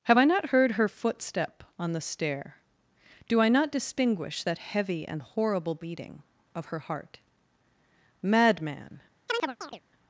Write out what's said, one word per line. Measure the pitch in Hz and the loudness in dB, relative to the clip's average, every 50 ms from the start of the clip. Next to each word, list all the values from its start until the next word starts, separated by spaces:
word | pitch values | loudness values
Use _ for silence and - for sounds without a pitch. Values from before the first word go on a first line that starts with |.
| _ | _
Have | - 233 | 6 6
I | 240 269 | 6 6
not | 294 359 392 - 269 | 6 4 2 0 2
heard | - 254 262 254 214 | 4 4 4 4 2
her | 208 220 | 0 0
footstep | 202 - - - 233 - - - - - 190 156 - _ _ - _ _ | 0 0 -2 -4 -4 -4 -4 -12 -8 -4 -4 -4 -4 _ _ -20 _ _
on | - 175 170 165 | -6 -6 -4 -4
the | 160 | -4
stair? | - - - - 160 151 139 139 - - - _ _ _ _ _ _ _ _ _ _ _ - _ - | -6 -8 -6 -4 -4 -4 -4 -6 -10 -16 -20 _ _ _ _ _ _ _ _ _ _ _ -20 _ -4
Do | - 233 226 | 0 2 4
I | 220 220 | 6 6
not | 233 269 320 302 | 6 4 4 2
distinguish | - 269 - - - - 254 240 220 170 160 160 156 - | -2 -4 -6 -4 -2 0 2 2 2 0 -4 -8 -8 -6
that | - 175 165 - | -4 -4 -4 -4
heavy | - - - 208 202 185 175 160 - | -8 -4 -2 -2 -2 -2 -4 -6 -6
and | - 160 151 | -6 -8 -8
horrible | 127 - _ 220 220 220 202 180 156 165 | -10 -8 _ -2 0 0 0 -2 -2 -4
beating | 160 156 170 165 170 - - - - - - _ _ _ _ _ _ | -6 -6 -8 -10 -10 -10 -12 -16 -16 -20 -20 _ _ _ _ _ _
of | 165 156 | -12 -8
her | - 165 160 | -8 -8 -8
heart? | - - 160 147 - - - _ _ _ _ _ _ _ _ _ _ _ _ _ _ _ _ _ _ _ _ _ | -6 -6 -8 -8 -8 -14 -20 _ _ _ _ _ _ _ _ _ _ _ _ _ _ _ _ _ _ _ _ _
Madman!" | - 190 220 226 233 233 202 160 160 151 139 - - - - 139 _ _ _ _ _ - - 466 466 262 - _ 381 285 - 175 _ _ _ _ _ | -2 2 4 6 6 4 4 2 -4 -8 -8 -10 -14 -16 -20 -20 _ _ _ _ _ -4 -4 -2 -2 -4 -6 _ -14 -16 -16 -20 _ _ _ _ _